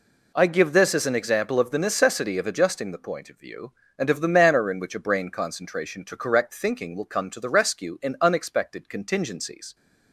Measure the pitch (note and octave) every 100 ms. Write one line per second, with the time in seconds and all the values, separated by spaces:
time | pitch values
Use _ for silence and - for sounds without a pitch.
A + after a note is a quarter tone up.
0 | _ _ _ - F3+ E3 E3 D#3+ F#3+ D#3+
1 | C#3 A#2+ A2+ A2 G#2+ B2+ A#2+ C#3+ G3+ -
2 | C4 - A2+ F#2 F2+ F2 F#3 - G#2 E2+
3 | - D2+ - _ C2 A1 A2+ _ _ -
4 | C3+ C#3+ E3 F3 E3+ C#3 G2+ F#2+ F#2 A2
5 | G#2 G2 F2+ - E2+ - F2+ F#2 D#2+ G2
6 | F2+ A2 B2+ A#2 A#2+ - G#3 A#3+ F2 F2
7 | G#2+ - F#2+ A#2+ B2 F3+ - - F2 -
8 | C3+ C3 E3+ F3 - A#2 F#2+ F#2 _ G2+
9 | G2+ F#3+ C#3+ E2+ - - - _ _ _
10 | _